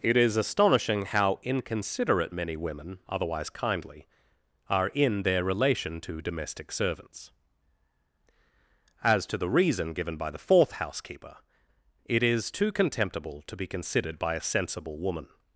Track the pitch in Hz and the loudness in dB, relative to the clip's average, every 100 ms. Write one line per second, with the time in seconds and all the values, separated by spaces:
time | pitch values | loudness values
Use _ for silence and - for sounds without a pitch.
0 | 113 120 120 107 104 - 202 127 - 104 | 4 6 6 4 0 4 6 6 2 0
1 | 98 104 98 - 123 131 - 113 98 - | 0 2 2 2 -2 -4 -2 -4 -4 -4
2 | 214 98 82 87 82 80 82 73 80 90 | 2 2 2 -4 -4 -4 -6 -6 -10 -12
3 | - 95 85 80 78 - 120 92 78 76 | -6 -4 -2 -2 -6 -4 -2 -2 -4 -18
4 | - _ _ _ _ _ _ 95 92 139 | -20 _ _ _ _ _ _ 0 0 2
5 | 139 101 95 92 92 95 135 131 - 82 | 2 2 0 0 0 0 0 0 -4 -8
6 | - 80 87 82 73 - 78 - 98 82 | -8 -6 -6 -6 -8 -12 -12 -4 -2 -4
7 | - - - _ _ _ _ _ _ _ | -12 -20 -20 _ _ _ _ _ _ _
8 | _ _ _ _ _ _ _ _ _ _ | _ _ _ _ _ _ _ _ _ _
9 | 117 107 - 101 90 139 180 95 82 80 | 4 4 2 -2 2 4 2 2 -2 -4
10 | 82 80 80 76 - 185 151 - 78 - | -4 -4 -6 -8 4 6 6 0 -6 -8
11 | - - 76 - _ _ _ _ _ _ | -14 -16 -16 -18 _ _ _ _ _ _
12 | - 117 120 117 - - 214 202 170 - | -2 2 4 2 -2 -2 0 2 0 2
13 | 98 - 78 73 - 95 92 92 - 123 | -2 -2 -8 -12 -12 -8 -6 -6 -2 -2
14 | 80 82 82 82 - 107 90 - 80 78 | -2 -4 -2 -2 -2 -2 -2 -6 -8 -4
15 | 95 82 - _ _ | -4 -4 -8 _ _